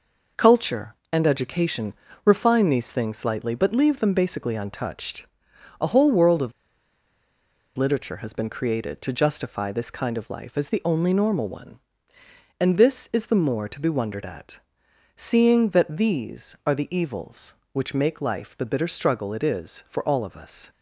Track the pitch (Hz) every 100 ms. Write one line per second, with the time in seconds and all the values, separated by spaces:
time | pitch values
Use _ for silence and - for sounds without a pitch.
0 | _ _ _ - 220 233 - 113 107 _
1 | _ 160 156 139 127 175 170 - 107 -
2 | _ - - 202 233 233 190 127 - -
3 | 113 107 117 110 117 120 196 233 294 285
4 | 208 185 180 - 123 113 101 - 101 -
5 | - - - _ _ _ - - 160 240
6 | 294 208 170 165 127 _ _ _ _ _
7 | _ _ _ _ _ _ _ 123 135 139
8 | - - 120 - 110 - 123 113 90 78
9 | - 127 151 - 123 - 101 104 - -
10 | 127 113 - - 113 - 147 214 175 160
11 | 175 190 214 190 104 90 - - _ _
12 | _ _ - - _ _ 180 180 247 -
13 | - 220 - 214 151 113 104 - 160 143
14 | 113 101 95 80 - - _ _ _ _
15 | _ - - 233 233 233 220 180 - 156
16 | 220 156 107 - - - - 143 147 180
17 | 165 104 - - - _ _ 135 131 135
18 | 147 - 135 98 101 - 120 131 165 -
19 | 160 120 101 110 151 101 78 - _ -
20 | - 139 101 80 76 - - _